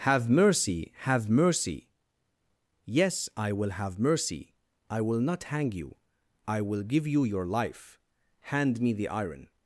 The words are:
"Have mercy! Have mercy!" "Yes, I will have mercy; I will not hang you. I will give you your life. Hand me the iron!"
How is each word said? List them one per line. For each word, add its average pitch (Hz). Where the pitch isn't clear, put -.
"Have 131
mercy! 135
Have 123
mercy!" 117
"Yes, 170
I 104
will 101
have 95
mercy; 120
I 110
will 113
not 170
hang 147
you. 78
I 107
will 104
give 135
you 147
your 98
life. 98
Hand 139
me 120
the 104
iron!" 82